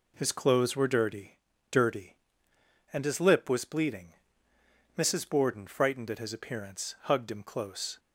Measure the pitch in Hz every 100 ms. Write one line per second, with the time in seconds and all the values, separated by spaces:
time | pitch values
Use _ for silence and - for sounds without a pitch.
0 | _ - 139 - 143 127 123 139 135 127
1 | 110 101 92 _ _ _ _ 135 117 110
2 | 90 _ _ _ _ _ _ _ _ 147
3 | 143 131 180 160 - 123 - 156 160 101
4 | 87 _ _ _ _ _ _ _ _ -
5 | 156 185 - 147 131 107 95 - 135 131
6 | 113 107 110 113 - 117 98 95 - -
7 | - 139 113 104 - 131 101 - - -
8 | _